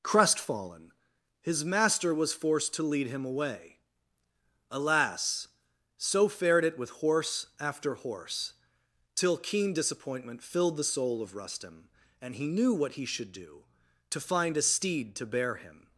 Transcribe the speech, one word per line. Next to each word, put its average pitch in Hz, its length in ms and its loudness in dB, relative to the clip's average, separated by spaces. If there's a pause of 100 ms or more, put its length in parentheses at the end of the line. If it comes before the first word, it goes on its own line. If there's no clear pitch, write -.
Crestfallen, 95 880 2 (500)
his 151 240 -2
master 185 480 2
was 156 200 0
forced 156 420 0
to 160 80 -2
lead 147 240 0
him 135 180 -4
away. 131 540 -6 (920)
Alas! 143 760 0 (500)
so 202 300 4
fared 170 380 4
it - 120 0
with 123 120 -6
horse - 580 0 (120)
after 147 360 -4
horse, - 580 -8 (640)
till 175 220 2
keen 202 360 -2
disappointment 127 680 -4
filled 175 360 2
the 147 60 -2
soul 127 380 0
of 98 140 -8
Rustem 90 540 -12 (320)
and 127 140 -10
he 143 120 -4
knew 226 260 4
what 147 200 2
he 139 140 -6
should 107 260 -6
do 80 320 -16 (460)
to 156 100 -4
find 170 380 0
a 151 40 2
steed 143 540 0
to 123 100 -6
bear 120 300 -2
him. 78 320 -18 (100)